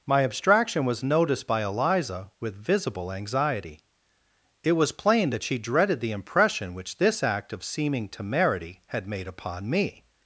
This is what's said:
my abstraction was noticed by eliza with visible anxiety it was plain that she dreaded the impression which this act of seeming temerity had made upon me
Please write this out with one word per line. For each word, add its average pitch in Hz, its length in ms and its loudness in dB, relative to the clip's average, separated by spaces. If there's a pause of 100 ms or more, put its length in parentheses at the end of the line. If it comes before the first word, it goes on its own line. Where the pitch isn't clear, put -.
my 139 180 4
abstraction 190 600 2
was 123 180 0
noticed 143 440 2
by 110 160 2
eliza 107 760 -2
with 107 160 -6
visible 104 560 -2
anxiety 104 720 -4 (800)
it 165 100 4
was 160 180 4
plain 208 400 2
that 117 120 -4
she 135 140 -2
dreaded 139 420 0
the 113 120 -2
impression 104 640 0
which 92 240 -10
this 214 260 2
act 104 300 -2
of 95 100 -10
seeming 143 460 -2
temerity 101 760 -2
had 101 200 -6
made 95 200 -6
upon 92 420 -8
me 175 340 -2 (220)